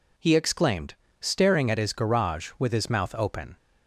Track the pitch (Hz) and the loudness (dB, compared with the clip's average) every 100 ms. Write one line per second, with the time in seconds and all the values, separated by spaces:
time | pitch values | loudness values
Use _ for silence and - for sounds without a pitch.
0 | _ _ 170 160 - - 175 90 71 - | _ _ 4 4 2 0 0 0 -8 -16
1 | _ _ - - 190 170 127 110 107 - | _ _ -8 2 4 4 2 0 -2 -2
2 | 110 117 95 80 - - 127 113 - 110 | 0 0 0 -4 -10 -4 -2 -2 -2 -2
3 | 92 110 107 - 64 - _ _ | -2 -4 -4 -6 -14 -18 _ _